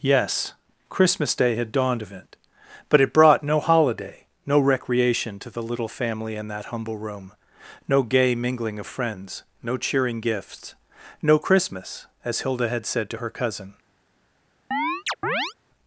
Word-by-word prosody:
Yes, 135 -1 +2 0.3
Christmas 170 -6 +3
day 120 -2 +2
had 120 -2 -4
dawned; 130 -3 +1
of 100 -2 -11
it 95 - -17 0.5
but 150 - +7
it 135 - +3
brought 155 -1 +8
no 150 +1 +2
holiday, 160 -6 +1 0.2
no 145 +1 +3
recreation 125 -6 +1
to - - -11
the 120 - -6
little 115 0 -4
family 110 -2 -4
in 105 0 -7
that 105 -1 -8
humble 115 -1 -6
room, 105 -2 -10 0.6
no 135 0 +4
gay 130 +1 +3
mingling 120 -3 -3
of 105 - -9
friends, 105 -7 -6 0.2
no 120 +2 -3
cheering 125 -4 -1
gifts, 110 -5 -5 0.5
no 155 0 +6
Christmas 155 - 0 0.2
as 120 -1 -1
Hilda 125 -3 -1
had 120 -1 -3
said 110 -4 -1
to 115 - -7
her 115 0 -6
cousin. 105 -5 -5
120 Hz, 150 wpm, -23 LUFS, 110-130 Hz, 0.6 s, brought